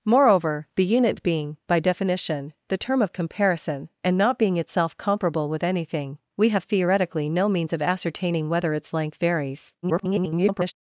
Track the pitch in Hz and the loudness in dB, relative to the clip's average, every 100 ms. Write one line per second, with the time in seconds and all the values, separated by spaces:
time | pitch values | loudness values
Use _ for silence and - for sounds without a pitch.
0 | 214 247 269 190 165 151 151 - 185 240 | 4 4 6 4 2 -4 -4 0 2 4
1 | 240 - 175 165 147 151 - 175 170 180 | 2 0 -2 -2 -4 -10 0 0 2 0
2 | 196 180 - 147 143 _ _ 190 - 262 | -2 -2 -2 -4 -6 _ _ -6 0 0
3 | 202 - 165 - 196 170 - 139 165 _ | 0 -2 -6 0 0 0 -4 -6 -10 _
4 | 180 185 214 247 208 175 160 190 165 - | -2 2 2 2 0 0 -2 -2 -2 -2
5 | - 202 180 156 151 156 175 185 160 156 | -4 0 0 0 -2 -2 -2 -2 -2 -6
6 | 139 143 _ - 226 208 - 196 180 196 | -6 -10 _ 0 2 2 0 0 2 2
7 | 180 160 151 170 208 185 160 160 151 185 | 0 -2 0 0 2 0 0 -2 -2 -2
8 | 170 - 180 170 156 170 170 151 - 160 | -4 -4 -2 -2 -2 -2 0 -4 -4 -4
9 | 151 - 170 170 139 139 - _ 175 233 | -4 -2 -2 0 -4 -8 -14 _ -2 -2
10 | 185 190 180 165 202 202 180 - | 0 -2 0 2 0 0 -4 -4